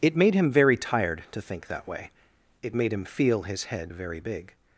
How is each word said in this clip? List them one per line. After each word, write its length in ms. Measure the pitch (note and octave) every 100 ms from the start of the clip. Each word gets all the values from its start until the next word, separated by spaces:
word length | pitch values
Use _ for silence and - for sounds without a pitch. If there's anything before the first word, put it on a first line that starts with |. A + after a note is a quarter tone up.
It 140 | D#3
made 180 | D#3+ F3+
him 180 | F#3+ E3
very 260 | C3+ C#3 A#2+
tired 460 | - A#2 F2 E2 -
to 100 | A2
think 260 | - F2+ -
that 200 | D#2 F#2
way. 240 | E2 - _ _ _ _ _
It 120 | A#2+
made 180 | A#2 A#2
him 120 | G#2
feel 380 | F2+ - C3 A2+
his 220 | F#2 F#2+
head 280 | - G2+ E2+
very 300 | F2 F2+ D#2+
big. 360 | A2 F#2 F2+ _ _